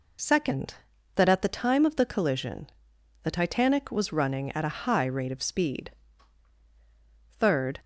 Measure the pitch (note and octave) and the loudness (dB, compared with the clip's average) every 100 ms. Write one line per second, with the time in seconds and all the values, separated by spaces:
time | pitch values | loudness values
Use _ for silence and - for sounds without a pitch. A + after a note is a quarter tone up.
0 | _ - - D4 - C3+ - - _ _ | _ -12 0 0 2 -4 -6 -12 _ _
1 | _ - F#3 F#3 - - A#3+ C4+ D#4 D4 | _ 2 4 4 0 -2 0 4 2 2
2 | B3+ - D#3+ C3 B2+ - - - _ _ | 0 0 0 0 -4 -10 -14 -20 _ _
3 | _ _ E3 F3 F3 - B3+ C#4+ C#4 - | _ _ -6 -2 -2 2 2 2 0 -4
4 | G3+ D#3 C3+ C3+ C#3 - D#3 - - G#3 | -2 0 0 -2 -4 -4 -4 -4 -2 0
5 | C3 C3+ B2+ B2+ - - D#3+ - - - | 0 -2 -4 -6 -4 -2 -2 -4 -10 -20
6 | _ _ _ _ _ _ _ _ _ _ | _ _ _ _ _ _ _ _ _ _
7 | _ _ _ _ A3 D3 C3 C#3+ | _ _ _ _ 2 4 0 -4